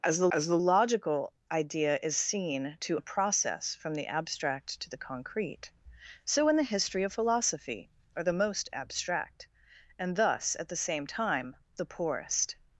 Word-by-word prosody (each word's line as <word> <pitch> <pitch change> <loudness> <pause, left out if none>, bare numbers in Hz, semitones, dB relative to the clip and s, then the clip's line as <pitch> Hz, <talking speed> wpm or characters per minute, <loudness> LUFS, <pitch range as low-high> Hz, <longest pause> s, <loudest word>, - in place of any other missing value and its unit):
As 160 -1 +4
the 180 +1 +5
as 155 -2 +2
the 170 0 +4
logical 180 -4 +3 0.2
Idea 155 -2 +1
is 155 -2 0
seen 150 -9 0
to 165 -3 -1
a - - -4
process 200 0 +1
from 160 -2 -6
the 145 - -4
abstract 150 -3 -3
to - - -6
the - - -10
concrete, 130 +11 -7 0.5
so 300 +1 +4
in 310 - +6
the 310 - +4
history 195 -4 +1
of 195 - -3
philosophy 225 - +1 0.3
are 170 - -4
the 180 0 +2
most 205 - 0
abstract, - - -4 0.5
and 180 0 -3
thus 220 -1 +3
at 165 - -7
the 175 - -7
same 155 -4 -1
time 140 - -2 0.2
the - - -3
poorest. - - -1
170 Hz, 165 wpm, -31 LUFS, 150-205 Hz, 0.5 s, in